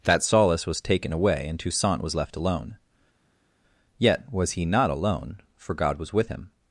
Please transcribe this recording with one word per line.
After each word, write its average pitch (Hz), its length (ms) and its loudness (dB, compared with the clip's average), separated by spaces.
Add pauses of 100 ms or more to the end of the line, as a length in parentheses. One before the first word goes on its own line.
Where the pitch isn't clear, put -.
That 87 200 4
solace 95 440 4
was 82 140 -4
taken - 320 0
away, 80 340 0
and 82 120 -6
Toussaint 92 420 -2
was 78 140 -6
left 76 200 -4
alone. 82 420 -4 (1200)
Yet 113 340 2
was 92 200 0
he 87 120 -2
not 101 260 2
alone, 87 500 -4 (160)
for - 180 -8
God 73 240 0
was 78 140 -8
with 110 180 0
him. - 240 -12 (180)